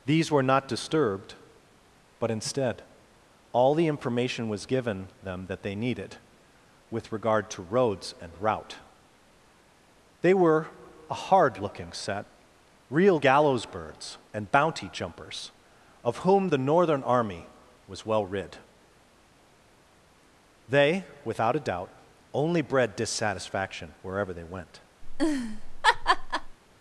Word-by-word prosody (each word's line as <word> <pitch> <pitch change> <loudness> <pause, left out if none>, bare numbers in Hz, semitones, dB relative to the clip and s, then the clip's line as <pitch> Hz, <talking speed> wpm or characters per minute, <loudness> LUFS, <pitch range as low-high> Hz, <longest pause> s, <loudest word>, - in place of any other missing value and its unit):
These 160 +3 +3
were 145 -2 +5
not 135 +1 +3
disturbed, 120 -3 -1 0.8
but 115 -1 -1
instead, 115 0 -3 0.7
all 130 +5 +5
the 170 +1 +3
information 125 -5 -2
was 105 -3 -5
given 115 -8 -3
them 95 -1 -9
that 95 -1 -9
they 100 -1 -5
needed 110 -2 -5 0.7
with 115 0 -8
regard 110 -1 0
to 100 - -9
roads 100 -1 0
and - - -15
route. - - -2 1.4
They 180 +3 +6
were 160 -4 +5 0.4
a - - -4
hard - - +4
looking - - -9
set, - - -6 0.6
real 175 +3 +6
gallows 140 -4 +5
birds - - -12
and 105 -3 -8
bounty - - +3
jumpers, - - -9 0.5
of 120 -1 -2
whom 190 +1 +4
the 145 - +2
Northern 150 +1 +3
army 115 -8 0 0.4
was - - -14
well 110 -2 +1
rid. 95 0 -8 2.1
They, 145 +8 +4 0.2
without 110 +4 0
a - - -2
doubt, 150 - -5 0.4
only 160 +4 +1
bred 125 -6 +1
dissatisfaction 95 -4 -3
wherever 95 0 -4
they 85 -1 -13
went. 90 -1 -14
120 Hz, 115 wpm, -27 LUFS, 100-145 Hz, 2.1 s, They